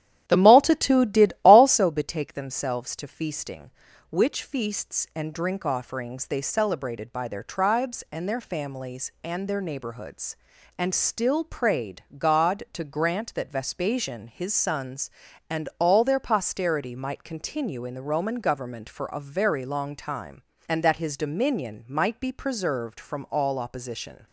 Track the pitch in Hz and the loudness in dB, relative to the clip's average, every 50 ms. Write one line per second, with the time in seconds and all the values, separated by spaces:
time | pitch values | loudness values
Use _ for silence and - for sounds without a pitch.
0 | _ _ _ _ _ - 175 175 190 208 233 277 - - 320 - - - 269 254 | _ _ _ _ _ 2 4 8 10 12 12 12 10 8 2 2 4 4 4 4
1 | 254 214 190 214 208 190 - _ - 180 202 226 269 269 - - 202 170 151 151 | 4 4 6 6 6 6 4 _ 10 12 12 12 12 8 6 2 2 2 0 -2
2 | 147 - - 165 143 - - 143 139 135 - - - 135 123 123 123 - - - | -4 -4 -4 -6 -6 -6 -6 -8 -8 -8 -8 -6 -4 -2 -2 -4 -4 -8 -12 -10
3 | - 135 - - 160 156 143 - - - 95 78 71 - _ _ _ - - - | -12 -14 -8 -6 -6 -6 -6 -8 -8 -10 -12 -12 -14 -20 _ _ _ -20 -20 -20
4 | _ _ - - 220 285 - - - - - 262 220 208 196 - - _ - - | _ _ 0 2 2 2 0 -6 -10 -6 -6 -4 -4 -4 -4 -6 -8 _ -8 -8
5 | - _ _ 160 151 156 151 165 170 185 190 196 - 156 131 123 127 - - 131 | -8 _ _ -8 -8 -6 -6 -4 -4 -4 -4 -4 -2 -2 -2 -2 -4 -6 -8 -8
6 | 120 120 123 131 - - 143 139 139 - - 220 214 208 180 139 139 123 120 110 | -6 -8 -8 -10 -6 -4 -4 -4 -4 -2 -2 0 0 0 -2 -4 -4 -8 -6 -8
7 | 110 113 - 123 127 117 104 101 101 - - - 190 202 220 240 262 247 240 - | -10 -10 -8 -8 -6 -6 -6 -8 -10 -8 -2 0 0 2 2 0 -2 -4 -8 -14
8 | - _ - 160 175 196 220 247 - _ 180 156 143 139 135 131 131 127 123 127 | -14 _ -10 -6 -4 -4 -4 -6 -6 _ -6 -6 -6 -6 -8 -8 -10 -10 -8 -10
9 | - - _ _ - 165 170 185 196 190 202 202 190 170 147 135 127 120 113 117 | -10 -12 _ _ -10 -8 -6 -6 -4 -4 -4 -4 -4 -4 -6 -6 -8 -8 -10 -8
10 | 104 76 - - - - - _ _ _ _ - - - _ - 175 190 180 - | -12 -12 -10 -10 -12 -12 -12 _ _ _ _ -20 -20 -18 _ -4 -4 -2 -2 -2
11 | - - - - 233 247 285 320 320 - - - 247 226 175 135 113 101 90 - | -2 -4 -2 0 0 2 2 0 -2 -4 -6 0 0 2 2 2 -2 -6 -10 -14
12 | - _ - 139 160 160 156 156 160 175 202 202 - _ - - 160 143 143 147 | -18 _ -10 -2 0 2 4 4 2 2 0 -2 -8 _ -10 -10 -10 -6 -2 -2
13 | 160 170 175 196 233 - - 156 131 127 143 135 131 - - - 175 202 247 254 | -2 0 0 -4 -6 -6 -6 -6 -6 -4 -6 -6 -6 -6 -6 -4 -2 -2 -2 -2
14 | - - 123 113 117 117 _ - 175 202 - - - 185 160 143 131 127 131 143 | -4 -6 -8 -10 -12 -16 _ -8 -6 -4 -2 -2 -2 -2 -4 -4 -6 -8 -8 -10
15 | - - _ - - - - - _ _ 160 156 156 - - _ 170 175 190 214 | -12 -12 _ -20 -20 -20 -20 -20 _ _ -6 -6 -6 -8 -4 _ 2 4 4 4
16 | 233 254 269 269 - - 233 202 180 - - - 185 175 160 147 139 127 120 127 | 4 4 0 0 0 0 -2 -2 -2 -4 -4 -2 -2 0 0 -2 -4 -8 -10 -8
17 | 135 139 139 _ _ - 175 151 - - - 302 285 208 135 120 123 123 127 131 | -8 -8 -8 _ _ -12 -10 -10 -10 -8 -6 -4 -4 -4 -4 -6 -8 -8 -8 -8
18 | 131 147 151 160 185 214 240 247 196 175 147 143 131 120 120 117 107 - - - | -4 -2 -2 -2 -2 -2 -6 -2 -2 -2 -2 -2 -4 -10 -10 -12 -14 -16 -8 -8
19 | 139 - - 147 143 139 143 180 214 208 160 135 127 131 143 143 143 143 147 - | -8 -6 -6 -8 -10 -6 -4 0 0 2 0 0 -4 -4 -4 -4 -4 -6 -8 -10
20 | - - 143 120 95 76 69 - _ _ _ _ _ - 165 165 160 160 156 156 | -8 -8 -8 -8 -8 -12 -16 -18 _ _ _ _ _ -4 -4 2 2 2 2 2
21 | 165 151 143 - 156 143 147 185 247 294 269 185 131 110 107 113 113 117 135 151 | -4 -6 -4 -4 -6 -4 -2 -2 -2 -2 -2 -2 -4 -6 -10 -14 -14 -6 -2 0
22 | 170 214 226 _ - 254 254 - - 269 254 208 190 160 139 123 117 113 - - | 0 0 -2 _ -8 -8 -8 -6 -6 -6 -4 -2 -2 -2 -2 -2 -4 -6 -10 -16
23 | - - 151 143 139 - - 147 139 139 135 131 120 120 - 127 120 123 117 - | -12 -10 -10 -10 -8 -4 -2 -2 0 0 -2 -4 -6 -6 -8 -10 -8 -8 -8 -8
24 | - - - - - _ | -10 -12 -14 -20 -20 _